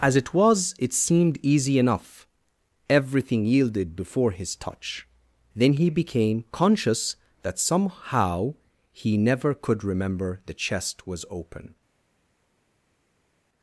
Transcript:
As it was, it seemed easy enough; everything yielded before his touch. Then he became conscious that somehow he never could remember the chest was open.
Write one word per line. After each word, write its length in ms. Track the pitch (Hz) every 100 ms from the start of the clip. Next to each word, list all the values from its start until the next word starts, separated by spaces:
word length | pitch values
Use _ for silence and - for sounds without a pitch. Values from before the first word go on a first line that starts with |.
As 140 | 139
it 180 | 131 127
was, 400 | 170 214 208 180 -
it 140 | 127
seemed 440 | - - 170 170 135
easy 340 | 139 147 131 135
enough; 500 | 123 101 - - _ _ _ _ _ _ -
everything 560 | 139 135 135 127 117
yielded 500 | 107 135 127 107 87
before 360 | 87 92 131 120
his 240 | 90 92
touch. 520 | - - - - - - _ _ _ _
Then 180 | 104 127
he 180 | 143 170
became 540 | 156 165 123 110 110 -
conscious 640 | - 185 214 120 113 - - _ _
that 160 | - -
somehow 960 | - 175 196 - - 127 95 87 117 156 _ _ _
he 240 | - 113
never 380 | 107 110 131 147
could 300 | 135 - 110
remember 580 | 101 92 95 95 95 92 -
the 80 |
chest 500 | - - 98 - -
was 180 | - 87 -
open. 460 | 87 82 - - _ _ _ _ _ _ _ _ _ _ _ _ _ _ _ _ _ _ _